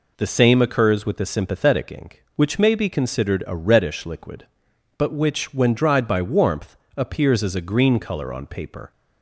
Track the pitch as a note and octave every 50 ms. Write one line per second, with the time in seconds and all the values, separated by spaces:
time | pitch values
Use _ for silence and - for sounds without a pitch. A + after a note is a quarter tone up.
0 | _ _ _ _ G#2+ - - - B2 A#2 B2 B2+ B2 A#2 - - A2+ G#2+ G#2+ G#2
1 | - G#2 G2 - G2 - - A2 F#2+ - F#2+ - - D3 C3+ - - - - -
2 | - - - _ _ _ _ - D3 D3 - - G3+ A3 A3 G#3+ G#3+ F#3 - D3+
3 | C3 A#2+ - - G#2+ G2 G2 F#2 - - F2+ E2+ D#2+ F#2+ A#2 A2+ F#2 D2 D2 -
4 | - E2 E2 - - - - - - _ _ _ _ _ _ _ _ _ _ _
5 | C#3+ - D3+ D3 D#3 D3+ C#3+ - - - - C3 B2+ A#2+ A#2 - D3+ D#3 C#3+ C3+
6 | A#2+ A2 G#2 F#2 F2+ F#2+ C#3 G3+ F3 G#2 D2+ D2 - - _ _ _ _ _ -
7 | - - - - D3 C#3 B2+ G#2 G#2+ F#2+ F2+ F#2 E2+ F2 G2+ A#2+ C3 C3+ B2 G#2
8 | - - F2+ D2+ C2+ B1+ B1+ C2+ C#2+ - - - D#2+ - - - A1 - _ _
9 | _ _ _ _